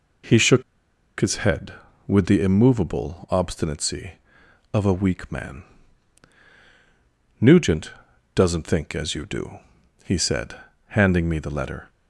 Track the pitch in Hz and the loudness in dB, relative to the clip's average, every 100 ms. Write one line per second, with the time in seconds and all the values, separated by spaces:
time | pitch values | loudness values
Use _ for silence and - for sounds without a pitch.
0 | _ _ - 117 - 127 - _ _ _ | _ _ 2 2 4 2 0 _ _ _
1 | _ - 104 - 104 82 - - _ _ | _ -6 -4 -2 -2 -2 -8 -20 _ _
2 | - 101 90 101 95 95 123 117 82 - | 0 0 4 2 4 4 4 4 -2 -4
3 | 73 85 - 95 87 - 80 71 - 78 | -8 -12 -4 -2 -2 -4 -6 -6 -8 -8
4 | 92 - _ _ _ _ _ 107 98 92 | -12 -18 _ _ _ _ _ -2 0 0
5 | 98 87 - - - 67 - _ _ _ | 0 -2 -8 -12 -12 -16 -20 _ _ _
6 | _ _ _ _ _ _ _ _ _ _ | _ _ _ _ _ _ _ _ _ _
7 | _ _ _ _ 110 175 131 80 - - | _ _ _ _ 6 6 6 -2 -4 -20
8 | _ _ _ - 92 85 - 87 71 78 | _ _ _ 0 0 0 -4 -4 -4 -10
9 | 76 - - 57 - - _ _ _ _ | -8 -10 -8 -10 -10 -14 _ _ _ _
10 | - 90 - 64 58 - - _ _ 110 | -4 -4 -2 -4 -8 -18 -20 _ _ 2
11 | 98 87 85 78 73 71 64 67 - _ | 2 2 0 -4 -6 -8 -8 -12 -18 _